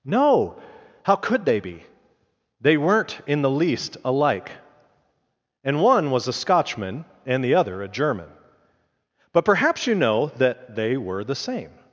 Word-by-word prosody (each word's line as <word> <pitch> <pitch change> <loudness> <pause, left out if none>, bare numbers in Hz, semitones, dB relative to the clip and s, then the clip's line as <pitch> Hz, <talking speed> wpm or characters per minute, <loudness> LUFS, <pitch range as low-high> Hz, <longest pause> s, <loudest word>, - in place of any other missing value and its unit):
"No. 275 +7 +3 0.5
How 195 - +4
could 255 +6 -2
they - - +3
be? 90 -5 -10 0.8
They 150 +2 +5
weren't 200 +9 +1
in 145 0 0
the 135 -1 +2
least 155 +6 -1
alike. 140 +2 0 1.1
And 140 +3 -1
one 230 - +5
was 125 -1 0
a 125 - -2
Scotchman 125 - -1 0.2
and 130 0 -1
the 125 - +2
other 100 - +1
a 100 - -9
German. 105 - -3 1.0
But 170 - +4
perhaps 285 +10 +3
you 230 - +2
know 110 - +2
that 125 -2 -1
they 110 +3 -1
were 95 -6 -6
the 140 +5 -4
same?" 255 - -7
140 Hz, 150 wpm, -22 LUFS, 120-185 Hz, 1.1 s, They